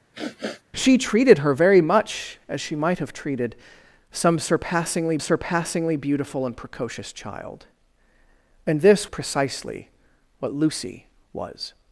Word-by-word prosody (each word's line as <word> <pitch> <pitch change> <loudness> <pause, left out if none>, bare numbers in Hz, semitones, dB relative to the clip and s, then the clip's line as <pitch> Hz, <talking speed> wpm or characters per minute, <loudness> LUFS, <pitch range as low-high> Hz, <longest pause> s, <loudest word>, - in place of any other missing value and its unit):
She 265 -1 +5
treated 240 - +6
her 145 -1 +1
very 180 +5 +7
much 345 - 0
as - - -6
she 165 - -6
might 170 +4 -1
have 150 - -7
treated 125 -6 -6 0.6
some 170 -1 +2
surpassingly 165 0 -1
surpassingly 165 +1 -1
beautiful 140 -2 -3
and 120 - -10
precocious - - -10
child; - - -14 1.0
and 155 -2 0
this 205 +2 +6
precisely 140 - -5 0.5
what - - -5
Lucy 155 +1 -3 0.3
was. - - -10
165 Hz, 115 wpm, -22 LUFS, 145-185 Hz, 1.0 s, very